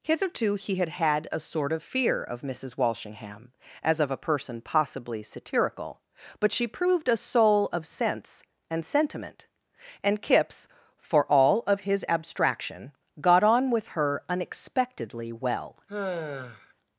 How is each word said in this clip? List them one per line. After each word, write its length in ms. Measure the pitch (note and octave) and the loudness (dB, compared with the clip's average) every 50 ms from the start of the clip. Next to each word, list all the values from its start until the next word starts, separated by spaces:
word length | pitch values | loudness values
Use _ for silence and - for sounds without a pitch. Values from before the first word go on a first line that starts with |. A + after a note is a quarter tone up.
| _ | _
Hitherto 520 | - D#4+ D#4+ F#4+ F4 - - A#3 G#3 G#3 | -2 0 0 0 -4 -2 -2 0 0 0
he 200 | G3 - - F#3+ | -2 -2 -4 0
had 140 | F3+ F3+ D#3+ | 0 -2 -2
had 380 | D3+ - E3+ D#3 D3 D#3 D#3 - | 0 0 2 2 2 0 -2 -4
a 80 | - D#3+ | -4 -4
sort 320 | - - - D#3+ C#3+ C#3 | -4 -4 -2 -2 0 0
of 120 | D#3+ D#3+ - | -2 -4 -6
fear 400 | - - C4 B3+ G#3 C3 F#2 E2 | -6 -4 0 0 0 0 0 -2
of 200 | - B2 A#2+ C#3+ | -6 -8 -6 -6
Missus 320 | C#3 B2+ - - C3 - | -8 -6 -6 -8 -8 -2
Walshingham, 760 | - B2+ A#2 A#2 - - G#2+ G#2+ - A#2 G2+ G#2 G#2+ A2+ A#2+ _ _ - - - - - | 0 0 0 0 -2 -10 -14 -12 -12 -12 -14 -14 -16 -18 -20 _ _ -20 -20 -20 -4 -2
as 160 | D#3+ D#3+ C#3+ | 0 2 2
of 100 | D3+ C3 | 0 0
a 80 | C3+ | 0
person 420 | - - - D#3 C3+ - - A#2 A#2 | -4 0 -2 0 0 0 -6 -8 -10
possibly 640 | _ - - D3+ D3+ - - C3+ A#2+ A#2+ A#2 G#2+ | _ 0 0 0 0 0 -4 -8 -6 -6 -6 -6
satirical, 800 | G#2+ - - B2 _ - - B3+ F#3+ A2+ _ - D#2+ D#2 - _ _ _ _ - - - - _ | -6 -10 -12 -12 _ -2 0 0 0 0 _ -6 -10 -10 -10 _ _ _ _ -20 -20 -20 -4 _
but 120 | - G#3 | 0 0
she 160 | - - A#3+ | 2 0 -2
proved 400 | A3+ - - F4 F4+ F#4 E4 - | -4 -2 -2 2 2 2 2 2
a 100 | - A#3 | 0 0
soul 520 | A3+ - - - A#3+ A3 G#3+ G#3 G#3 G3+ - | 0 -2 0 4 4 6 6 6 4 2 0
of 140 | - E3+ D#3+ | -2 -4 -4
sense 580 | - - - A#3+ G3+ A#2 A2 - - - - - _ _ _ _ _ | -6 -4 -2 -2 -2 -2 -4 -8 -10 -12 -12 -14 _ _ _ _ _
and 140 | E3 E3 D#3+ | -4 -4 -4
sentiment, 640 | - - C#4+ D#4 D4+ - C3 G2 E2 - - - _ _ _ _ _ _ _ - - - - - | 0 0 0 0 0 -4 -8 -8 -10 -12 -18 -20 _ _ _ _ _ _ _ -20 -20 -18 -2 0
and 180 | G3+ G#3 G#3+ | 0 0 0
Kipps, 460 | - - C4+ F3 D3+ - - - - _ _ _ _ _ _ | 2 4 6 6 6 2 -6 -10 -10 _ _ _ _ _ _
for 280 | _ _ - - D3+ C#3+ | _ _ 2 4 4 4
all 320 | - D3 C#3 C3+ C#3 F3 A#3 - | 6 6 6 6 6 4 4 2
of 140 | - G3+ F#3+ | 0 0 0
his 220 | - F#3+ G3 G3 - - | 2 -2 0 0 2 0
abstraction, 840 | E3+ E3 D#3+ - - - E3+ C3+ A#2 - - - F2 F2+ G2+ D3 _ _ _ _ _ - | -2 -2 -2 -6 -2 0 0 0 0 -2 -8 -8 -8 -10 -12 -14 _ _ _ _ _ 0
got 240 | C#3+ F3+ F3 F3+ G3+ | 4 6 6 6 6
on 260 | G#3+ A3+ B3 C4+ C4 | 6 4 4 2 2
with 200 | A#3+ A3 - - | 0 -2 -2 -4
her 340 | - E3+ D3 C#3+ C#3+ C#3+ _ | -2 0 0 0 0 -2 _
unexpectedly 1040 | - F3+ F#3 F3+ _ - - - - _ C4 B3 B3+ _ - A#2+ G#2 - A#2 A#2 A#2 | -4 -2 -2 -2 _ -6 -8 -8 -2 _ 0 0 0 _ -8 -8 -6 -6 -8 -8 -8
well. 460 | A#2 A2+ B2+ B2 A#2 F2 D2+ C#2+ - _ _ _ G3+ G#3 G3 F#3+ F3 E3+ D#3+ D3+ C#3+ C3+ B2+ A#2+ A2+ - - _ _ _ _ _ _ | -6 -2 0 0 0 0 -4 -8 -14 _ _ _ -8 -6 -4 -4 -4 -4 -6 -6 -8 -8 -10 -12 -14 -18 -20 _ _ _ _ _ _